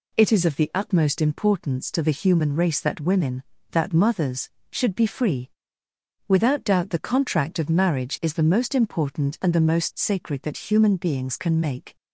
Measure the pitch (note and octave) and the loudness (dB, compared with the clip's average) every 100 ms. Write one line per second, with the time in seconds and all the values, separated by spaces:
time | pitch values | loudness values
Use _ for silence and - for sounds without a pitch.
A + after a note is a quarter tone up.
0 | _ - G#3+ G#3 E3 D3 D3+ F#3 G#3 F3 | _ 2 4 4 2 0 -2 -2 0 2
1 | D3+ - D3+ - G#3+ G3 - B2+ - - | 2 2 -2 0 0 0 -2 -4 -4 -2
2 | D3+ C#3+ F#3+ F3 D3 C#3+ F3 D3+ D3+ - | -2 0 2 2 2 0 0 0 -4 -2
3 | D3+ F#3+ C#3 B2+ - - _ E3 - D#3+ | 0 0 0 -4 -10 -20 _ -2 2 2
4 | G#3+ A3 C#3 B2+ - _ _ - B3 F#3 | 2 2 -2 -4 -12 _ _ -2 -2 0
5 | A3+ - A#3+ C3 B2+ _ _ _ _ _ | -2 0 -2 -2 -6 _ _ _ _ _
6 | _ _ - F#3+ A3+ C#4+ - F#3 - E3+ | _ _ 0 2 2 0 0 0 0 -6
7 | - C4 C4+ E3 D3 - D3+ E3 F#3+ C#3 | -2 -2 0 -2 -2 -4 0 2 2 0
8 | B2+ - E3 D#3+ D#3 G3 B3+ C4+ A3+ - | -4 -4 -4 0 2 2 0 0 0 -2
9 | C#3+ - C#3 - F3+ E3 D#3+ E3 - - | -4 -2 -4 -2 0 2 2 0 -2 -6
10 | - G3 - C#3 D3+ - - G#3+ G#3+ F#3+ | -4 -4 -4 -6 -6 -8 -2 2 2 2
11 | F3 C3+ C3 - E3+ E3 D#3 C3 - _ | -2 -2 -4 -4 -2 0 -2 -6 -10 _
12 | _ | _